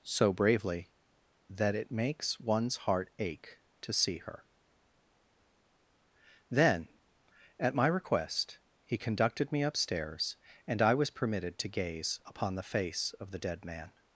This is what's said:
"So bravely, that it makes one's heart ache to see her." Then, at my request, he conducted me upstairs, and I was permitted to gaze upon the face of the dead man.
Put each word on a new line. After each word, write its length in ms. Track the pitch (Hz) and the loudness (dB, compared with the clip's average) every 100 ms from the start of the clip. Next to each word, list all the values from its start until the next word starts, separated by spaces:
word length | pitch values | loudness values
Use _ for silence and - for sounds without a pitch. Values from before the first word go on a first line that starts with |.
"So 320 | - - 107 | -2 4 4
bravely, 580 | 92 104 113 98 87 90 _ _ _ _ _ _ | 6 4 4 0 -6 -8 _ _ _ _ _ _
that 260 | 98 104 | 0 0
it 160 | 104 113 | 0 -4
makes 480 | 113 123 156 - - | -2 -2 -2 -4 -2
one's 380 | 113 107 120 - | 0 2 2 -2
heart 340 | - 92 92 - | 0 0 0 -4
ache 400 | 98 78 - - _ _ | -4 -4 -14 -20 _ _
to 120 | - | -2
see 260 | 107 - 82 | 2 2 0
her." 280 | - - _ _ _ _ _ _ _ _ _ _ _ _ _ _ _ _ _ _ - - _ | -8 -14 _ _ _ _ _ _ _ _ _ _ _ _ _ _ _ _ _ _ -20 -20 _
Then, 400 | 123 160 90 82 _ _ _ _ _ - - | 4 4 4 -4 _ _ _ _ _ -20 -2
at 160 | 131 | 0
my 120 | 131 135 | 4 2
request, 720 | 180 - 87 80 - - - _ _ | 2 0 0 0 -4 -4 -8 _ _
he 140 | - 117 | -6 -4
conducted 540 | - 104 113 - 143 | -2 2 2 2 -2
me 120 | 147 | 0
upstairs, 720 | 143 - - 85 78 80 - - - - - | 0 0 -2 -2 -4 -6 -8 -8 -20 -18 -4
and 140 | 107 | 4
I 120 | 110 | 4
was 160 | 131 147 | 4 0
permitted 480 | - 117 104 87 - | 0 -2 0 -4 -6
to 80 | 101 | -6
gaze 520 | 101 87 80 80 - | -2 -4 -4 -4 -6
upon 300 | - - 104 | -10 -4 -2
the 80 | 95 | -2
face 500 | - 110 90 - - | -2 -2 -2 -4 -6
of 180 | - 95 | -6 -10
the 80 | 95 | -6
dead 240 | 92 85 | -6 -6
man. 300 | 87 82 80 _ _ | -8 -10 -12 _ _